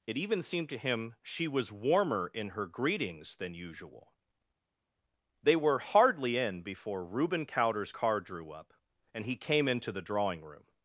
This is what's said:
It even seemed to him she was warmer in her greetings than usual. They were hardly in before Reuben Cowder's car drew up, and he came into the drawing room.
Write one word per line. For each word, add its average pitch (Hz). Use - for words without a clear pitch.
It 113
even 196
seemed 165
to 135
him 117
she -
was 135
warmer 117
in 107
her 101
greetings 104
than 90
usual. 82
They 151
were 147
hardly 156
in 98
before 95
Reuben 151
Cowder's 110
car 107
drew 85
up, 78
and 110
he 123
came 151
into 120
the 95
drawing 98
room. 73